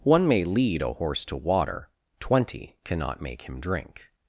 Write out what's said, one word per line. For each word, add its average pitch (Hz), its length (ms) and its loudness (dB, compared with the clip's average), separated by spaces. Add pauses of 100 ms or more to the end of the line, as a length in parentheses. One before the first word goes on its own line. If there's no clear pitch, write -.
One 165 240 6
may 110 160 4
lead 92 380 0
a 62 120 -2
horse 78 320 -4
to - 100 -8
water, 80 560 -2 (280)
Twenty - 640 -2
cannot 73 380 -4
make 64 220 -10
him 65 180 -10
drink. - 500 -6 (180)